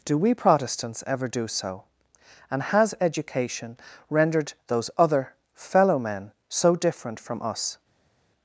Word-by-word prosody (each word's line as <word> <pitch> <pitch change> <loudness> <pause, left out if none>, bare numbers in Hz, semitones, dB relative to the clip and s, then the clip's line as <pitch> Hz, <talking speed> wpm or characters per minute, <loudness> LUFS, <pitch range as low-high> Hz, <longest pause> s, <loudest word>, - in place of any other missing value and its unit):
Do 145 - +1
we 220 +10 +4
Protestants 125 - +1
ever 130 -1 -3
do 115 -1 -4
so; 95 -4 -5 0.7
and 135 +1 -2
has 210 +4 +3
education 130 -8 -3 0.3
rendered 155 -1 +2
those 115 -2 -1
other 150 -6 +3 0.2
fellow 190 -4 +4
men 105 -4 -6 0.2
so 175 -1 +4
different 165 -10 -3
from - - -8
us? - - -4
135 Hz, 130 wpm, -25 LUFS, 115-170 Hz, 0.7 s, we